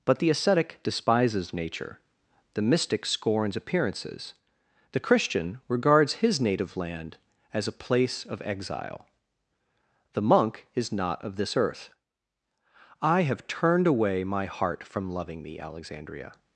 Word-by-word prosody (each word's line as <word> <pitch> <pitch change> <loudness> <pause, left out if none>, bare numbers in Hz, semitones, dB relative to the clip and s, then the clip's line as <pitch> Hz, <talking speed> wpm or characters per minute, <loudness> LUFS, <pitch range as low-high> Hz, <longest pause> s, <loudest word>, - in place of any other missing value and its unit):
But 130 - +4
the 165 - +3
ascetic 160 +3 +2
despises 115 -6 +1
nature, 85 -1 -7 0.5
the - - -3
mystic - - +2
scorns 110 -3 0
appearances, - - -3 0.6
the - - -1
Christian 90 +10 +1
regards 145 +4 +5
his 225 - +2
native 100 -5 -1
land 85 -3 -7 0.4
as - - -2
a - - -2
place 125 0 0
of 110 - -9
exile, 100 -2 -7 1.1
the 105 - -1
monk 110 0 +4
is 120 -2 -2
not 90 -5 -3
of 100 -3 -9
this 100 - -2
earth. - - -1 1.1
I 165 +5 +4
have 135 -9 -2
turned 175 +1 +3
away 105 - +2
my 100 +1 -2
heart 90 - -3
from 95 -3 -6
loving 85 -3 -8
thee, 80 +1 -12
Alexandria. 80 -1 -12
105 Hz, 135 wpm, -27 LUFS, 90-130 Hz, 1.1 s, regards